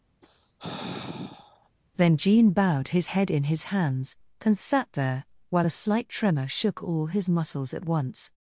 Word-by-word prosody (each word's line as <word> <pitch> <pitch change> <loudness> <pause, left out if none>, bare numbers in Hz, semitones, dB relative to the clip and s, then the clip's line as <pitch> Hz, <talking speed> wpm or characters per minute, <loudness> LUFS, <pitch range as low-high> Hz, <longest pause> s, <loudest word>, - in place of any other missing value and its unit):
Then 170 -3 +5
Jean 215 +7 +6
bowed 175 -8 +1
his 175 -1 +1
head 190 +4 0
in 145 -5 +1
his 155 +1 +1
hands, 140 -9 -2 0.2
and 215 -1 +3
sat 270 +5 +2
there, 130 -1 -3 0.2
while 175 -1 +2
a 170 - +1
slight 220 +7 0
tremor 160 - 0
shook 200 +7 -2
all 160 -5 -2
his 190 +2 -2
muscles 155 -6 -1
at - - -8
once. 160 -7 -2
170 Hz, 150 wpm, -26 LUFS, 145-200 Hz, 0.2 s, Jean